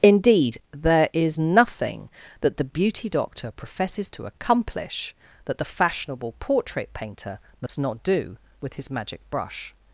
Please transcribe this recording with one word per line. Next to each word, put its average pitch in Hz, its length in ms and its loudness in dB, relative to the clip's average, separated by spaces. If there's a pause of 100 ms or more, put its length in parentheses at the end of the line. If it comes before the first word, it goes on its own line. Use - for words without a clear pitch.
Indeed, 202 540 6 (140)
there 160 420 4
is 160 240 0
nothing 156 720 0 (300)
that - 180 0
the 147 60 -2
beauty 180 440 -2
doctor 127 440 -6
professes - 580 -4
to - 160 -8
accomplish - 920 -4 (300)
that - 140 -4
the - 80 -4
fashionable 127 760 -4
portrait - 540 -2
painter 101 440 -10 (220)
must - 180 -6
not 127 240 -4
do 143 360 -2 (240)
with 139 120 -8
his - 160 -6
magic 123 400 -8
brush. - 440 -8 (200)